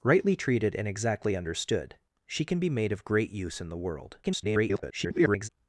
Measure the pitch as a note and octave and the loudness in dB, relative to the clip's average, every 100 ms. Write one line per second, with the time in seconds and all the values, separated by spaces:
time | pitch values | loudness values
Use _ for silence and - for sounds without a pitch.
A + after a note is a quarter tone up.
0 | A#2 F3+ G3 F#3 - A#2+ G#2 F#2 G#2+ G2+ | 6 4 4 0 0 2 2 0 -4 -2
1 | A#2 G#2 G#2+ F#2+ E2+ E2 - G#2 C2+ - | -2 0 0 0 -2 -6 0 -2 -2 -16
2 | _ _ - - D#3 F3+ F3 B2 G#2+ G2+ | _ _ -10 -4 -2 0 0 0 0 -2
3 | - G#3+ A2+ G#2 F2 - F2 E2+ F2+ D2+ | 2 2 2 -4 -6 -6 -8 -6 -6 -6
4 | - - - F#3 F#3+ G#2+ A2+ G3 - - | -12 -6 -4 -2 0 2 2 0 -4 -4
5 | - - G2+ G2+ G#2+ _ | -4 2 4 4 -2 _